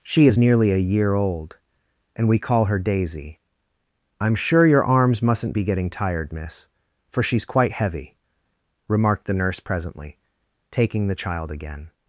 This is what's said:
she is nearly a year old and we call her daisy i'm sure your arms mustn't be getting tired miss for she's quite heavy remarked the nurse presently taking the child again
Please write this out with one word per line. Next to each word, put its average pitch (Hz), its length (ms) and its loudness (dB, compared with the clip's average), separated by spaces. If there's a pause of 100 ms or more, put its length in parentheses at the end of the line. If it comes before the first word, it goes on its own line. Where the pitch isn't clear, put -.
she 156 240 4
is 120 140 6
nearly 117 360 4
a 95 40 2
year 101 380 2
old 90 440 -4 (560)
and 113 140 0
we 110 100 4
call 113 280 0
her 101 120 0
daisy 85 640 -4 (800)
i'm 110 140 0
sure 165 300 4
your 147 200 4
arms 127 360 2
mustn't 117 340 0
be 104 100 -2
getting 92 260 -2
tired 87 420 -4
miss 80 360 -12 (420)
for 123 140 -2
she's 117 220 -2
quite 123 280 -2
heavy 80 420 -6 (720)
remarked 107 380 0
the 101 80 -4
nurse 92 260 -2
presently 82 580 -8 (540)
taking 107 360 -2
the 98 80 -2
child 85 360 -8
again 76 400 -12 (180)